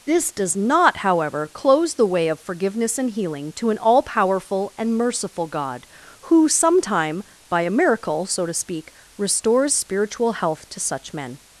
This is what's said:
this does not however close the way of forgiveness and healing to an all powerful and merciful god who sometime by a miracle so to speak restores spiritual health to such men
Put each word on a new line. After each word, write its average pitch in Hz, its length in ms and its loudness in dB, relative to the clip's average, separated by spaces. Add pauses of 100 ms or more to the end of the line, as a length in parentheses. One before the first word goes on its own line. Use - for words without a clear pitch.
this 330 260 2
does 185 240 -2
not 269 420 2
however 156 500 0
close 294 460 2
the 226 140 2
way 175 200 0
of 156 120 -2
forgiveness 196 580 -4
and 262 120 -2
healing 156 440 -6
to 233 160 -2
an 214 80 0
all 233 240 4
powerful 190 760 -2
and 226 180 -2
merciful 226 500 -4
god 139 400 -8 (360)
who 320 260 6
sometime 202 760 2 (260)
by 170 120 0
a 170 80 0
miracle 208 560 0
so 185 200 -2
to 165 80 -6
speak - 380 -8 (260)
restores 233 560 2
spiritual 214 600 -2
health 165 360 -4
to - 100 -14
such - 340 -6
men 135 240 -10 (240)